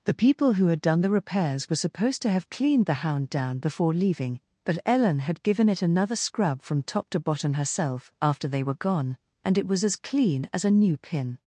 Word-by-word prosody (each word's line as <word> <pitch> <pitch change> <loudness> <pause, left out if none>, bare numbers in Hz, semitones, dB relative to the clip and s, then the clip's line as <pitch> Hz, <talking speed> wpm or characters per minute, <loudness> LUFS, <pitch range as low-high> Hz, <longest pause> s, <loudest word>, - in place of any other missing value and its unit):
The - - +2
people 265 +2 +4
who 190 -2 +3
had 165 -1 0
done 165 +1 +3
the 195 - +2
repairs 180 -9 -1
were - - +2
supposed 180 - -1
to 240 - 0
have 185 -3 -1
cleaned 270 -4 +3
the 160 - +1
hound 140 -2 -2
down 130 -3 -3
before 160 +3 0
leaving, 140 -10 -1 0.2
but 175 -2 0
Ellen 230 - +3
had 160 +4 -4
given 210 +1 +3
it 195 -2 -1
another 190 +6 +1
scrub 165 - -1
from 150 -3 -2
top 205 +9 -5
to 180 - 0
bottom 150 -2 -1
herself 140 -2 -3
after 150 0 +1
they 140 -1 -2
were 135 0 -2
gone, 140 -6 -2 0.3
and 190 +1 +1
it 200 - +1
was 195 +2 +1
as 200 -3 +1
clean 185 - 0
as 180 +3 -2
a - - +4
new 205 -7 +5
pin. 130 -5 -6
170 Hz, 215 wpm, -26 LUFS, 140-200 Hz, 0.3 s, new